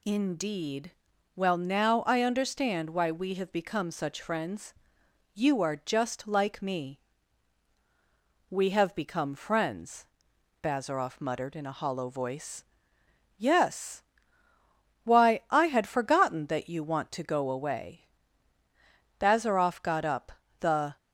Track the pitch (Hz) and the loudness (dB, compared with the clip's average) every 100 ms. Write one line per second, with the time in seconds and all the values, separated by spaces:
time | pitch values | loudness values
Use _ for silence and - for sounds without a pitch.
0 | 208 208 196 170 202 202 151 139 165 _ | -2 -2 -2 -4 -4 -4 -4 -6 -10 _
1 | _ _ _ - 185 175 180 196 220 233 | _ _ _ 0 2 2 0 2 4 2
2 | - 247 247 247 254 - 269 175 160 170 | 2 2 2 0 -2 -2 -2 0 -2 0
3 | 170 165 185 185 185 165 - 220 175 - | 0 0 -4 -4 -4 -6 -4 -4 -4 -4
4 | 151 - - 165 160 208 - _ _ _ | -6 -6 -6 -4 -4 -8 -12 _ _ _
5 | _ _ _ 202 269 262 160 147 - 220 | _ _ _ 0 2 4 0 -2 0 0
6 | 233 - 220 202 208 - 196 185 135 143 | 0 -6 0 2 2 -2 -6 -4 -6 -14
7 | _ _ _ _ _ _ _ _ _ _ | _ _ _ _ _ _ _ _ _ _
8 | _ _ _ _ _ 190 196 208 196 - | _ _ _ _ _ 0 2 4 2 0
9 | 147 180 143 139 - 220 170 95 82 - | -4 -4 -4 -6 -2 0 0 -4 -12 -18
10 | - _ _ _ _ _ 160 139 131 135 | -20 _ _ _ _ _ -4 -4 -4 -4
11 | 127 - 143 123 131 156 139 135 147 131 | -4 -6 -6 -4 -6 -8 -10 -6 -4 -2
12 | 127 131 123 143 - - _ _ _ _ | -6 -4 -4 -6 -12 -16 _ _ _ _
13 | _ _ _ _ 233 349 - - - - | _ _ _ _ 2 4 2 -2 -14 -16
14 | _ _ _ _ _ _ _ _ _ _ | _ _ _ _ _ _ _ _ _ _
15 | 226 233 233 220 _ 285 330 247 202 254 | 4 6 8 4 _ 2 4 2 0 -4
16 | 220 320 359 160 147 156 - 170 151 156 | 4 4 4 0 -2 -4 -2 -6 -2 -4
17 | - - 160 151 135 131 147 120 85 175 | -4 -10 -4 -2 -2 -4 -4 -6 -8 -18
18 | _ _ _ _ _ _ _ _ _ _ | _ _ _ _ _ _ _ _ _ _
19 | _ _ 202 220 220 190 180 - - 160 | _ _ 4 4 4 4 2 0 -2 -2
20 | 156 131 - - _ _ 175 151 147 - | 0 -4 -6 -20 _ _ 0 0 -2 -10
21 | _ | _